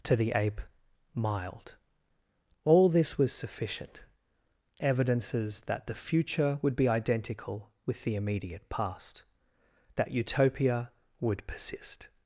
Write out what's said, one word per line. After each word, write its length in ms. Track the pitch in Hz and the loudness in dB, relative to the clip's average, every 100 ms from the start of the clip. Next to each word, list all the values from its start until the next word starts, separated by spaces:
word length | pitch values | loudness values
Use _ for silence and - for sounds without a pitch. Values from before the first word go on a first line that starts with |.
To 120 | - | 2
the 160 | 120 113 | 2 2
ape 260 | 107 104 104 - _ _ _ _ | 2 0 -2 -12 _ _ _ _
mild 640 | - 110 104 90 - - - _ _ _ _ _ _ _ _ | -2 -2 -2 -6 -12 -18 -20 _ _ _ _ _ _ _ _
all 260 | 151 170 185 | 4 6 8
this 280 | 165 156 - | 4 2 2
was 160 | 131 | 0
sufficient 720 | - - - 107 - - - - _ _ _ _ _ _ _ | 0 -10 -6 -6 -6 -10 -16 -20 _ _ _ _ _ _ _
evidences 840 | 143 127 127 120 - 120 107 104 | 0 2 2 2 0 -2 -2 -4
that 260 | - 110 - | -4 -6 -6
the 80 | |
future 640 | 113 - 165 160 - 143 143 | -10 0 0 0 0 0 2
would 140 | 143 | 0
be 120 | 123 127 | 2 2
identical 840 | 113 113 113 107 110 - 104 - _ | 2 2 0 0 -8 -6 -8 -10 _
with 180 | - 113 | -6 -4
the 120 | - | -2
immediate 540 | 104 104 101 92 85 _ | -2 0 -2 -4 -12 _
past 540 | - 101 90 - - _ _ _ _ _ _ _ | -4 -4 -6 -16 -20 _ _ _ _ _ _ _
that 160 | - 113 | -4 -2
Utopia 800 | 127 110 - 135 - 135 120 120 _ _ _ | 0 -2 2 2 4 0 0 -4 _ _ _
would 260 | 117 101 - | -2 -2 -4
persist. 600 | - - - - - - _ | -6 -6 -6 -12 -16 -18 _